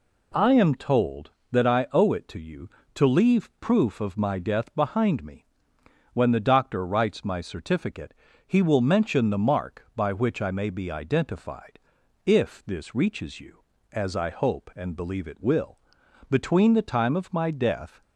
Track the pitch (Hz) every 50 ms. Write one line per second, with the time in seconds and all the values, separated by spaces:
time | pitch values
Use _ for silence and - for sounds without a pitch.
0 | _ _ _ _ _ _ - 156 196 240 269 254 202 160 135 - - - 139 120
1 | 95 71 67 71 71 - _ _ _ _ 117 123 120 120 120 123 127 - - 156
2 | 208 196 117 87 _ - - 92 80 80 78 69 85 - _ _ _ _ _ -
3 | 147 135 127 160 226 247 247 220 - - _ _ - - 247 226 147 104 - -
4 | 107 101 90 101 104 101 98 92 87 107 104 110 113 - _ 151 147 - - 220
5 | 226 208 160 104 76 73 71 - _ _ _ _ _ _ _ _ _ _ _ _
6 | _ _ _ 120 123 120 120 113 101 131 131 135 127 _ - 95 92 87 98 107
7 | 117 107 - - - 101 92 87 82 - - 85 - - 180 175 - 131 - -
8 | 76 - _ _ _ _ _ _ _ _ - 190 190 160 151 127 120 131 - 214
9 | 214 - - 139 117 107 101 101 101 120 147 117 65 67 _ - _ _ _ -
10 | 104 101 98 98 120 120 - - 107 95 92 98 104 107 92 104 95 87 78 76
11 | 76 82 143 165 165 - 107 - - - 69 - - - _ - _ _ _ _
12 | _ _ _ _ _ 185 214 196 110 - - - _ - 98 80 73 - - 117
13 | 170 214 - - 92 73 - - 69 - _ _ _ _ _ _ _ _ - 110
14 | 101 95 85 95 85 82 - - 143 127 85 69 _ - - 101 90 90 82 82
15 | 87 87 95 95 87 80 71 _ 90 113 156 147 - - - _ _ _ _ _
16 | _ _ _ _ - _ 135 123 - - 170 180 208 226 226 220 214 - - 120
17 | 113 120 147 185 185 - - 170 165 165 156 131 123 113 - - 90 - _ _
18 | _ _ _